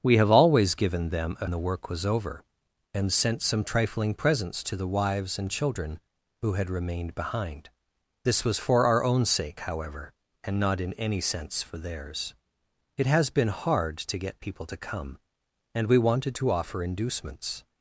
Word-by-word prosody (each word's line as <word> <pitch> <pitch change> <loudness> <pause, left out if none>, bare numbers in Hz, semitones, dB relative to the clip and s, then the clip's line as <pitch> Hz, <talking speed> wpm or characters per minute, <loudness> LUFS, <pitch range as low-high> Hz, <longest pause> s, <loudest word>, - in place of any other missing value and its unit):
"We 125 -3 +7
have 110 -1 +5
always 110 - +8
given 90 -5 -1
them 80 +1 -4
a 95 - -4
the 85 -1 -3
work 90 +2 -4
was 85 +1 -4
over, 110 +1 -2 0.5
and 100 -2 -1
sent 115 +4 +4
some 110 -1 +3
trifling 110 -1 -1
presents 110 - 0
to - - -2
the 95 -1 -5
wives 100 0 -1
and 95 -1 -4
children 95 - -3 0.4
who 110 -3 -1
had 95 -1 -3
remained 85 -1 -5
behind. 75 -3 -6 0.5
This - - +6
was - - +2
for 125 -1 +4
our 120 0 +4
own 125 -1 +3
sake, 75 -6 +1
however, 80 -1 -8 0.3
and 100 +1 -3
not 95 -2 +1
in 90 +1 -5
any 110 -4 -3
sense - - 0
for - - -10
theirs. 80 -3 -7 0.6
It 135 - +1
has 150 +1 +4
been 130 -6 +2
hard 80 -5 -1
to 100 - -3
get 95 +1 -8
people - - -10
to - - -10
come, 70 0 -9 0.6
and 115 -1 -1
we 125 +2 +7
wanted 120 +3 +1
to 130 0 0
offer 90 0 -2
inducements. 90 +8 -4
100 Hz, 180 wpm, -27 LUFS, 85-115 Hz, 0.6 s, always